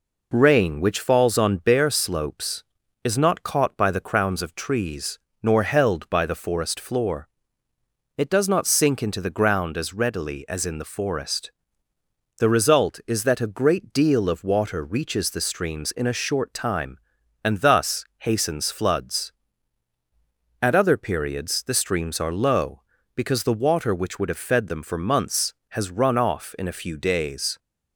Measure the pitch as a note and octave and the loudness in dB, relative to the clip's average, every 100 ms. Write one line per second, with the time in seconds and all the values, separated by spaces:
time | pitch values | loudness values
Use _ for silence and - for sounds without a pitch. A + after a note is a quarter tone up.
0 | _ _ _ A#2+ C#3+ C3+ F2 D2 F#2+ - | _ _ _ 4 6 6 2 2 0 0
1 | - B2+ B2 A2+ G#2+ F#2+ A#2 B2+ D3 - | 2 4 6 4 2 2 4 4 4 0
2 | - E2+ D2 - - - _ _ _ _ | -2 -2 -4 -6 -10 -10 _ _ _ _
3 | B2 A2+ D#3 - - C#3+ C3+ - G2+ F#2 | -4 2 2 0 -4 0 0 2 0 0
4 | - A2 G2 F2 F2 - - C3+ F2+ D2 | 0 0 0 -2 -6 -8 -2 -2 -2 -6
5 | - - _ _ A2 A2 G2+ D3 B2+ E2+ | -8 -10 _ _ 2 4 4 4 4 0
6 | - F2 E2 E2+ - E2+ D#2+ - - B2 | 0 0 0 -4 -2 -2 -2 -6 -4 -2
7 | G#2+ D2+ D2+ _ _ _ _ _ _ _ | -2 -4 -8 _ _ _ _ _ _ _
8 | _ - C#3+ F#3+ G3 F#3 - - D3 C3 | _ -6 0 2 2 0 2 2 2 2
9 | G#2+ G2+ F#2 E2+ G#2+ G2 E2+ D#2+ D#2+ F#2+ | -2 -2 -6 2 2 4 0 -4 -6 -2
10 | A#2+ G2 D2+ C#2+ - F#2 F#2 D#2 D#2 - | -2 -2 -6 -8 -8 -6 -4 -6 -8 -6
11 | G2+ D#2+ C2+ - - _ _ _ _ _ | -4 -4 -6 -8 -8 _ _ _ _ _
12 | _ _ _ _ A2+ A2+ A2+ D3+ F#2 - | _ _ _ _ 2 4 4 4 4 -4
13 | - A#2 A#2 B2 A2+ G2 C3+ F3+ A2+ - | -6 -2 0 0 -2 0 2 2 -2 0
14 | D#3 C3 F#2 E2+ F#2+ G2+ G#2+ F2 D2 A2 | 2 4 2 -2 0 0 0 -6 -4 -6
15 | D#3+ G#2+ F2+ E2+ - - E2 D#2 D2+ - | -2 -4 -4 -4 -6 -4 -6 -6 -8 -2
16 | B2 A#2+ - C#3 B2 - B2+ F#2 C2+ C2 | -2 -2 -2 -2 -2 -6 -4 -4 -6 -12
17 | _ _ _ _ A2 G#2 C#3+ A2+ - - | _ _ _ _ -2 2 4 4 2 -6
18 | - _ - A2 - D2+ - - G#2 D#2 | -10 _ -2 -2 -2 -4 -6 -2 0 0
19 | B1+ - - _ _ _ _ _ _ _ | -2 -8 -8 _ _ _ _ _ _ _
20 | _ _ _ _ _ _ B2 E3 G3 B2+ | _ _ _ _ _ _ 2 4 4 2
21 | - E2+ D2 C#2 D#2 - - B2 - F#2 | 0 -2 -2 -6 -6 -6 -2 -4 0 -2
22 | E2 - E2 F2 C3+ A2+ C#2 C#2 _ _ | -2 -4 -4 0 2 2 0 -8 _ _
23 | _ - A#2+ B2+ B2+ A2 C#3 E3 A#2+ F2+ | _ -6 -2 0 0 0 2 0 0 -2
24 | F#2 - F#2 E2 - B2 G#2 D#2 D2+ E2+ | -4 -4 -4 -4 0 0 0 -8 -6 -6
25 | F#2 C3+ E2+ - - _ _ - F#2+ F2+ | 0 0 0 -4 -4 _ _ -6 -6 0
26 | C3+ A#2+ A#2 D2+ - - F#2 - F2+ D#2 | 0 2 0 -2 -8 -8 -8 -6 -8 -4
27 | F#2 F2 D2+ C#2 - - _ _ _ | 0 0 -2 -6 -8 -8 _ _ _